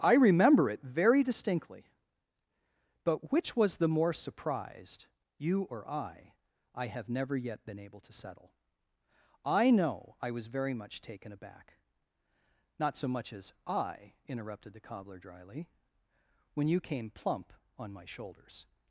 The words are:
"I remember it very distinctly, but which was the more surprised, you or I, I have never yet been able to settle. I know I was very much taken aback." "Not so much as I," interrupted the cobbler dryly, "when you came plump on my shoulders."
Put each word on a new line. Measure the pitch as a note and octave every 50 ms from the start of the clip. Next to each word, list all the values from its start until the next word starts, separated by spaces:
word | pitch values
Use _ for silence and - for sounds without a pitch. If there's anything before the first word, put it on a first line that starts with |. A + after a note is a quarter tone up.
"I | - E3+ A3
remember | C#4+ C4 G#3+ F3 E3+ G3 C4+ D4+ G#3+ C#3+
it | G#2+ G#2+ -
very | - C3 B2 D#3 F3+ A3 C4 C#4+ C4
distinctly, | C4 A#3 - - G#3+ F3+ D#3+ - _ G2 G2 - _ _ _ _ _ _ _ _ _ _ _ _ _ _ _ _ _ _ _ _ _ _ _ _
but | E3+ D#3 - - -
which | C4+ E4 - - -
was | A#3+ G#3+ F#3+ -
the | - E3
more | D#3+ D#3+ D#3 D#3+ E3+ D#3+
surprised, | - - C#3 - - - D#3+ C#3 A2+ F#2+ - - F#2+ F#2 - - - - _ _ _ _ _ _
you | _ C#3+ E3 F#3 G3 F#3+
or | - A#2+ G#2+ -
I, | - D3 D3 A#2+ F2+ E2 - - - _ _ _ _ _ _ _ _ _
I | B2 B2
have | A2 - B2 G#2
never | A2 A#2+ C3 C3+ C3 C#3+
yet | C3 A#2+ A#2+ A2 - _
been | - G2+
able | G2+ G2+ G2+ - G2+
to | - - A2
settle. | - - G2+ F2+ - F2+ _ _ _ _ _ _ _ _ _ _ _ _ _ _ _ _ _ _ _ _
I | C3+ D#3+ G3 A#3 C4
know | B3 G#3 E3+ C#3+ G#2 F2 - - - _
I | - B2
was | A#2 A#2+ A2
very | A2+ A#2+ C3+ C3+ C3+ C3
much | A2+ G2+ G#2 - -
taken | - - G#2+ G2 - G#2+
aback." | G#2 G2 - G2 F#2 - - _ _ _ _ _ _ _ _ _ _ _ _ _ _ _ _ _ _ _ _ _ _ -
"Not | D3+ D3 -
so | - -
much | B2+ B2+ B2 A2 -
as | A#2 G2 F#2+ - _ _ _
I," | - F#3+ G3+ B2 F2+ - - G2+ G2+ _ _ _
interrupted | - C3+ A#2 G#2+ G#2+ G#2 - - G#2+ G2+
the | A2
cobbler | - - A#2 G2 F#2+ G2 F#2+ F2+
dryly, | F2 G2 F2 F2+ F2+ F#2 G#2+ D3 E3+ _ _ _ _ _ _ _ _ _ _ _ _ _ _ _ _ _ _
"when | D3 D3
you | D3+ E3+ F3+
came | - - D#3 B2+ A2+ G#2+
plump | _ - - F#3+ C#3+ G#2 - _ - _ _ _ _
on | - A#2 G2+ G2+
my | F#2+ F2
shoulders." | - - - A2 G2 F2 - _ - - - - _ _ _ _ _